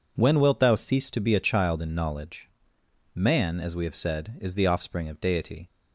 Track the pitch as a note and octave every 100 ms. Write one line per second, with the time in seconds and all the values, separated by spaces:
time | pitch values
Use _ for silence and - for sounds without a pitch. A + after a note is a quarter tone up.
0 | _ - B2 D3+ C#3+ C3+ B2+ G#2+ - C3+
1 | - A#2 G#2 G2+ - A2 F2+ D#2+ D#2+ E2
2 | D#2+ D2 D2+ - - _ _ _ _ _
3 | _ - G#2 D#3+ F2 E2+ E2+ E2+ E2 -
4 | E2+ D#2 E2 A#2 F#2 F#2+ F#2 F2 - F2
5 | D#2+ D#2 F#2 F2 - E2 F2 _ _